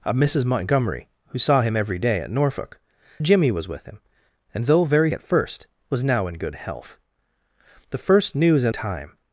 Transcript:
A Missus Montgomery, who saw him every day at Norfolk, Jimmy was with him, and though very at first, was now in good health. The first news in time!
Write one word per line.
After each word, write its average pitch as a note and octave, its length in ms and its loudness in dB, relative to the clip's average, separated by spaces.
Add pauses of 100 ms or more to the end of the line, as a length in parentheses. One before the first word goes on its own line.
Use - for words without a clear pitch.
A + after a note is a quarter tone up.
A A#2+ 120 -2
Missus C#3 280 2
Montgomery, B2 680 -2 (180)
who - 100 -10
saw C3+ 240 2
him A2+ 160 -2
every G#2 220 -2
day G2+ 220 0
at A1+ 100 -8
Norfolk, C3+ 480 -4 (440)
Jimmy E3 280 4
was F2 180 -4
with D#2+ 160 -10
him, - 140 -18 (560)
and A2+ 100 -2
though D#3+ 200 4
very D#3 280 2
at - 100 -8
first, - 460 -2 (200)
was B2 140 -2
now B2 240 0
in E2+ 120 -8
good D#2+ 180 -6
health. - 420 -12 (960)
The B2+ 60 -6
first - 360 2
news D3+ 300 4
in A2+ 100 0
time! F2 420 -8 (180)